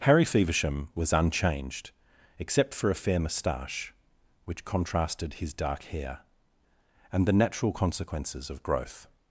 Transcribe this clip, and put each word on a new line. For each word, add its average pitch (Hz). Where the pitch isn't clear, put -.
Harry 156
Feversham 82
was 82
unchanged, 80
except -
for -
a 92
fair 90
moustache, -
which -
contrasted 85
his 78
dark 71
hair, 69
and 92
the 101
natural 107
consequences 82
of 71
growth. -